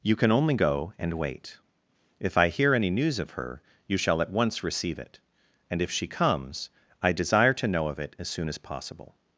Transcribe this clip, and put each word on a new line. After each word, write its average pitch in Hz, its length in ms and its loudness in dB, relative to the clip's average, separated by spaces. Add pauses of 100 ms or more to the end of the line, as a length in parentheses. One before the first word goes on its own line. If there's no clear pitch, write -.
You 107 120 4
can 110 160 4
only 143 240 4
go 80 440 0
and 85 180 -2
wait. 76 420 -6 (640)
If - 160 0
I 87 100 6
hear 139 260 2
any 110 160 2
news 123 300 0
of 78 120 -6
her, 64 300 -10 (240)
you 98 120 -2
shall 82 240 2
at 85 100 0
once 110 320 -2
receive 82 340 -4
it. - 220 -16 (500)
And 85 120 -2
if 87 100 -2
she - 160 -6
comes, 80 640 -2 (340)
I 90 80 4
desire 104 440 4
to 123 120 -4
know 82 220 0
of 73 100 -6
it 73 180 -8
as 87 120 -10
soon 82 180 -4
as 76 100 -6
possible." - 580 -14 (220)